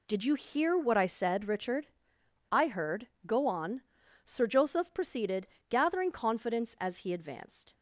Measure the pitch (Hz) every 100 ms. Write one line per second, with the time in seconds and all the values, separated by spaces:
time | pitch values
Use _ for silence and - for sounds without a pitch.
0 | - 208 233 294 - 294 320 359 262 214
1 | 185 - 180 190 208 208 - 269 294 _
2 | _ _ _ _ _ 226 311 185 151 190
3 | 240 _ 165 226 285 175 165 254 _ _
4 | _ _ - - 233 262 294 339 349 -
5 | 359 254 196 190 190 _ _ 233 330 370
6 | 370 - 226 226 233 233 233 - 185 175
7 | 185 175 160 127 - - - _